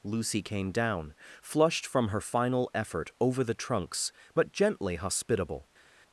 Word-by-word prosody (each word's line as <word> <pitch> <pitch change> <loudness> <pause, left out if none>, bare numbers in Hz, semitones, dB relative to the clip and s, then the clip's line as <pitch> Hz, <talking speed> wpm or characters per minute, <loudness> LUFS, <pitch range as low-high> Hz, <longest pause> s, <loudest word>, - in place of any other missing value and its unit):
Lucy 110 +1 -1
came 95 0 -4
down, 100 -9 -1 0.3
flushed 160 +2 +3
from 125 -5 +1
her 105 0 -2
final 125 +3 +1
effort 110 -1 -3
over 130 +2 +3
the 115 -2 -1
trunks, - - -2 0.2
but - - +3
gently 195 - +1
hospitable. - - -1
115 Hz, 135 wpm, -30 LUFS, 100-125 Hz, 0.3 s, flushed